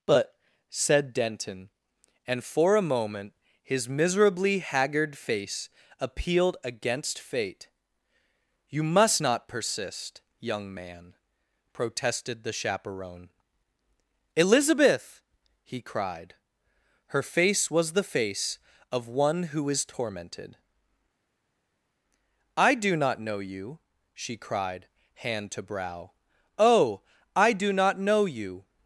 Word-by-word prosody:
"But" -, -, +4 dB, 0.3 s
said 145 Hz, -4 st, +2 dB
Denton, 105 Hz, -4 st, -4 dB, 0.6 s
and 125 Hz, -1 st, -3 dB
for 170 Hz, +7 st, +3 dB
a 215 Hz, -, +5 dB
moment 105 Hz, -, -3 dB, 0.3 s
his 130 Hz, -2 st, -3 dB
miserably 190 Hz, +6 st, +3 dB
haggard 145 Hz, -1 st, 0 dB
face 100 Hz, -7 st, -5 dB, 0.3 s
appealed 180 Hz, 0 st, 0 dB
against 125 Hz, +3 st, -4 dB
fate. -, -, -6 dB, 1.0 s
"You 150 Hz, -, -4 dB
must 200 Hz, +6 st, +5 dB
not 120 Hz, -6 st, -1 dB
persist, -, -, -6 dB, 0.2 s
young 100 Hz, -2 st, -6 dB
man," 90 Hz, -1 st, -16 dB, 0.6 s
protested 120 Hz, -1 st, -3 dB
the 110 Hz, -, -5 dB
chaperone. 95 Hz, -3 st, -6 dB, 1.1 s
"Elizabeth!" 290 Hz, -, +5 dB, 0.4 s
he -, -, -10 dB
cried. -, -, -7 dB, 0.7 s
Her 140 Hz, -1 st, -1 dB
face 185 Hz, +4 st, +3 dB
was 165 Hz, +1 st, +1 dB
the 200 Hz, +4 st, +2 dB
face 100 Hz, -, -2 dB, 0.4 s
of 120 Hz, -2 st, -4 dB
one 145 Hz, +7 st, +1 dB
who 150 Hz, -1 st, -3 dB
is 140 Hz, 0 st, +1 dB
tormented. 95 Hz, -8 st, -10 dB, 2.0 s
"I 250 Hz, -, +7 dB
do 200 Hz, -, +1 dB
not 135 Hz, -3 st, +1 dB
know 110 Hz, -2 st, -6 dB
you," 95 Hz, +10 st, -11 dB, 0.3 s
she -, -, -8 dB
cried, 90 Hz, -1 st, -6 dB, 0.3 s
hand 105 Hz, -4 st, -5 dB
to -, -, -7 dB
brow. 90 Hz, -2 st, -9 dB, 0.4 s
"Oh, 215 Hz, -, +5 dB, 0.3 s
I 205 Hz, +5 st, +7 dB
do 205 Hz, -2 st, 0 dB
not 190 Hz, 0 st, +3 dB
know 205 Hz, +1 st, +3 dB
you!" 100 Hz, -, -9 dB
135 Hz, 110 wpm, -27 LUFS, -, 2.0 s, I